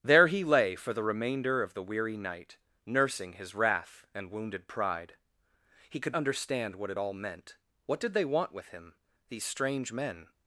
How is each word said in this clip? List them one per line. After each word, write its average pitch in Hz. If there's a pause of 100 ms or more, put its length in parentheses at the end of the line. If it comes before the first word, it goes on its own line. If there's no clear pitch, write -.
There 156
he 190
lay 127
for 117
the 110
remainder 123
of 92
the 98
weary 110
night, 90 (280)
nursing 113
his 92
wrath 101 (100)
and 98
wounded 104
pride. 90 (760)
He 147
could 147
understand 131
what 98
it 98
all 101
meant. 98 (280)
What 147
did 226
they 202
want 151
with 92
him, 85 (320)
these 113
strange 135
men? 113 (160)